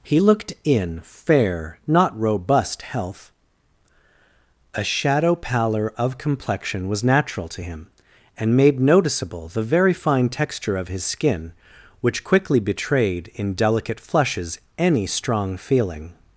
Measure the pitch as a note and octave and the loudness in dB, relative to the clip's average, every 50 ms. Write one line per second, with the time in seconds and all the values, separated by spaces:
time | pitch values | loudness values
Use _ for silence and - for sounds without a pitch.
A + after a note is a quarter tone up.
0 | _ - D3 D#3 G3 G#3 G#3+ G#3 - - - _ _ D3+ C#3 A2 F#2 E2+ E2 E2 | _ 2 2 4 6 6 4 4 0 -12 -14 _ _ 2 2 2 2 -2 -6 -10
1 | - - - - _ - D#3+ C#3 A#2 F#2+ F2+ E2 D#2+ D#2 - _ _ - D#3 E3+ | -12 -16 -20 -8 _ 4 4 4 4 2 0 -4 -6 -10 -12 _ _ 2 2 4
2 | F#3 D#3+ - A2 A2 A2 G#2+ G2 F2+ F#2+ C#3 C3 F#2+ - - - - - - B2+ | 2 2 0 -2 0 0 0 0 0 2 2 2 2 -2 -10 -12 -12 -8 -6 -6
3 | F#2 F#2 G2+ - - - _ _ _ _ _ _ _ _ _ _ _ _ _ _ | -6 -6 -10 -14 -20 -20 _ _ _ _ _ _ _ _ _ _ _ _ _ _
4 | _ _ _ _ _ _ _ _ _ _ _ _ _ _ - A2 G#2 - - - | _ _ _ _ _ _ _ _ _ _ _ _ _ _ -6 -6 -4 -4 -4 -2
5 | - C#3+ C#3 D3+ D#3+ E3+ F3 E3+ - - B2+ A#2 A2+ A2+ A2 G#2+ G#2+ A2 - - | 0 0 0 2 2 2 0 0 -2 -4 0 0 0 2 0 0 -2 -4 -2 -2
6 | A#2 C3 C3 B2+ - D3+ C#3+ C3+ - - G2+ F#2+ - - - G2 F#2 F#2+ G#2 G2+ | -4 -4 -4 -4 -4 -4 -4 -4 -2 -4 -4 -4 -4 -6 -6 -4 -4 -4 -4 0
7 | A2+ B2+ C3 D3 D3 - - - E2+ E2+ - - E2+ F2 E2 D#2 E2 _ _ _ | 2 2 2 2 0 -2 -8 -8 -10 -8 -10 -10 -10 -10 -10 -12 -14 _ _ _
8 | _ _ _ _ _ _ _ - A2 A2+ A#2+ C3 C#3 D3 C#3 B2+ C3 C#3 D#3+ F#3+ | _ _ _ _ _ _ _ -4 0 2 4 6 6 4 4 4 4 6 6 4
9 | F3+ D3 - - - E2 F2+ E2+ D#2+ E2 - A2+ A2 A2+ C#3+ F3 F#3 F#3+ E3+ - | 4 2 -4 -4 -6 -8 -8 -12 -12 -6 -6 -4 -2 0 2 2 2 2 0 0
10 | - D#3+ C#3 C3 B2 B2 - - D3+ - - - - A2+ G2 F#2 F#2 D#2+ F#2 F#2+ | 0 0 2 2 2 0 0 -2 -4 -4 -6 -8 -4 -4 -2 -2 -4 -6 -8 -6
11 | - - - - - D3 G#2+ D#2+ D#2+ E2 - _ _ - - - - - _ _ | -6 -8 -6 0 0 0 0 0 -6 -12 -16 _ _ -20 -20 -20 -20 -20 _ _
12 | - B2 - - - - F#3+ F#3+ F#3+ - D3 B2 G2+ G#2+ G2 - - - D3 C3 | -2 -2 -2 -2 -2 0 0 0 2 2 0 0 2 0 -4 -4 -2 -2 0 2
13 | A#2 G2 F2+ F2 E2+ - _ - G#2 G2 F#2+ F#2 A2 G#2+ A2+ A2 - - A2+ - | 2 0 -2 -4 -8 -12 _ -6 -6 -4 -2 0 2 2 2 0 -2 -4 -10 -10
14 | - - - D#3+ C#3 - - - F2 E2 - - _ _ _ - E3 F#3 D#3+ A#2+ | -8 -2 0 0 0 0 -2 -6 -8 -8 -10 -14 _ _ _ -2 0 2 2 2
15 | F#2+ F2+ - - - - A#2 G#2 G2 F#2+ F#2 F#2 - - C3+ B2+ A2 F2+ E2 D2+ | 0 -2 -6 -6 -2 -2 -2 -2 -2 -4 -6 -8 -2 0 2 2 2 0 -4 -10
16 | D#2 E2+ F2 _ _ _ _ | -14 -16 -18 _ _ _ _